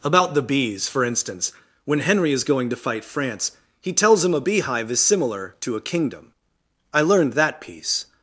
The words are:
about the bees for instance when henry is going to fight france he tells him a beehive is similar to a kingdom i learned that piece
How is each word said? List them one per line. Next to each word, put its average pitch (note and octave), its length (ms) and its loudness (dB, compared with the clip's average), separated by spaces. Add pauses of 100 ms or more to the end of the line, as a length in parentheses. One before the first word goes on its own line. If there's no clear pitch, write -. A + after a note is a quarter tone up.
about F3 300 2
the C#3+ 80 2
bees A#2+ 460 -2
for C3 160 0
instance A2+ 480 -4 (340)
when D3 140 0
henry E3 320 2
is C3 120 0
going C3 260 0
to A#2+ 60 -2
fight A2+ 300 -6
france B2+ 460 -6 (280)
he F#3 140 -6
tells G#3 300 4
him F3+ 100 2
a D3 80 0
beehive C3 520 -2
is B2 100 0
similar A2 600 0
to A#2 160 -4
a G#2+ 40 -4
kingdom B2 520 -4 (600)
i D3+ 80 4
learned E3 320 4
that D3+ 280 0
piece - 440 -8 (180)